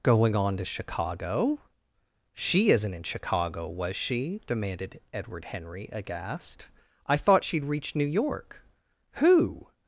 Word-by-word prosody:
"Going 115 -3 +5
on 100 -1 +1
to 90 - -5
Chicago?" 290 - -2 0.7
"She 200 +5 +5
isn't 105 -3 +3
in 85 -1 -10
Chicago, 85 -1 -2
was 90 +3 -5
she?" 135 - -1
demanded 95 -5 -5
Edward - - -9
Henry, 85 +5 -10
aghast. 105 -3 -5 0.4
"I 145 - +4
thought 190 +5 +6
she'd 155 -4 0
reached 150 +1 -3
New 145 -1 +2
York!" 205 - -2 0.5
"Who?" 335 +2 +4
115 Hz, 130 wpm, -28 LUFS, -, 0.7 s, thought